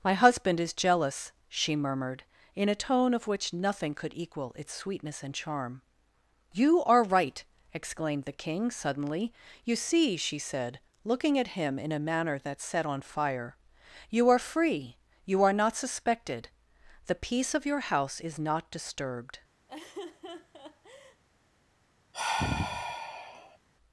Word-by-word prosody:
"My 190 -1 +4
husband 195 -7 +7
is 170 0 -1
jealous," 170 -7 +2 0.2
she 155 - +1
murmured, 135 -2 -3 0.3
in 200 +1 +2
a 205 0 +1
tone 255 -2 +4
of 230 -1 -2
which 200 -3 -1
nothing 180 -3 -1
could 155 +2 -8
equal 150 -6 -8
its 150 - -11
sweetness 155 -7 -7
and 140 0 -9
charm. 135 -4 -5 0.7
"You 305 - +6
are 235 +1 +8
right," 185 - +2 0.3
exclaimed 155 -3 -4
the 140 - -8
king, 175 - -3
suddenly. 150 +10 -3 0.3
"You 235 -1 +2
see," 250 - +3
she 150 -1 -1
said, 130 -2 -5 0.2
looking 265 +6 +2
at 225 -7 -1
him 140 -4 -1
in 150 +2 -5
a 150 - -1
manner 160 -2 -1
that 140 0 -8
set 165 -3 -1
on 140 -2 -3
fire, 130 - -3 0.5
"you 240 +2 +4
are 250 0 +10
free, 250 - -1 0.3
you 195 0 +2
are 195 0 +8
not 215 +2 +3
suspected, 235 - -2 0.6
the 180 - 0
peace 255 - -1
of 295 -2 0
your 285 0 +1
house 140 - -1
is 165 -1 -9
not 155 +1 -2
disturbed." 130 -7 -8
165 Hz, 135 wpm, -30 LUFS, 145-230 Hz, 0.7 s, are